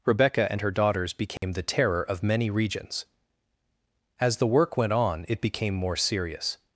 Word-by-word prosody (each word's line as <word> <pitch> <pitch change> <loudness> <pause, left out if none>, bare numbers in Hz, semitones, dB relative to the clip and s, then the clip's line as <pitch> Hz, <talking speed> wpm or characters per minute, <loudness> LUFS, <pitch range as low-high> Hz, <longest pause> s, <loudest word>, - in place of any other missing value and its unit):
Rebecca 130 +3 +4
and 105 0 -3
her 105 -1 0
daughters 95 -3 +1
became 95 -1 -6
the 90 0 -5
terror 85 +1 +2
of 95 -1 -5
many 110 +2 +1
regions. 105 0 -2 1.1
As 125 -2 +2
the 125 - +2
work 145 +8 +3
went 110 -4 +2
on 100 -9 0
it 115 - -3
became 110 -3 -2
more 90 -2 -3
serious. 90 -3 -1
105 Hz, 170 wpm, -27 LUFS, 90-115 Hz, 1.1 s, Rebecca